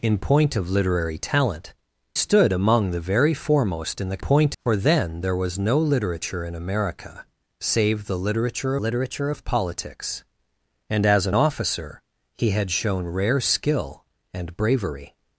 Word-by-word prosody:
In 110 -2 +2
point 145 +7 +3
of 95 -6 -1
literary 90 -4 0
talent, 125 - -1 0.4
stood 205 - +4
among 100 +1 +3
the 85 0 -3
very 115 - +3
foremost 125 - 0
in 100 - -4
the 95 -1 -6
point, 145 +8 +3
for 115 -4 +1
then 100 - +1
there 95 0 -1
was 90 0 -3
no 110 +8 +2
literature 95 - -1
in 85 0 -8
America 95 +2 -5 0.3
save 105 -2 +1
the 95 - -3
literature 115 +7 -1
literature 130 +4 -2
of 150 - -6
politics; 95 -8 -4 0.6
and 105 -1 0
as 105 -2 +5
an 95 +2 0
officer, 145 +6 0 0.4
he 115 -3 +1
had 100 -1 -1
shown 95 0 0
rare 100 +10 0
skill 145 +3 0 0.3
and 90 -1 -8
bravery. 105 - -2
105 Hz, 150 wpm, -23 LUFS, 90-130 Hz, 0.6 s, as